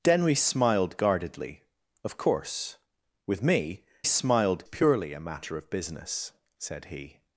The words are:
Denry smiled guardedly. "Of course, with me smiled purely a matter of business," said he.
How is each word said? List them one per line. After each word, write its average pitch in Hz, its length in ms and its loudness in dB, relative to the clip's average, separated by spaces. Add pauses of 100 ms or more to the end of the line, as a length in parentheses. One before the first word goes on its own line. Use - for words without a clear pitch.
Denry 170 300 4
smiled 113 640 2
guardedly. 82 640 0 (420)
"Of - 140 -6
course, - 600 -2 (500)
with 98 160 -2
me 101 400 0 (180)
smiled 110 640 2
purely 120 480 2
a 71 80 -10
matter 80 380 -10
of - 160 -10
business," 85 600 -8 (280)
said 71 260 -12
he. 71 320 -14 (180)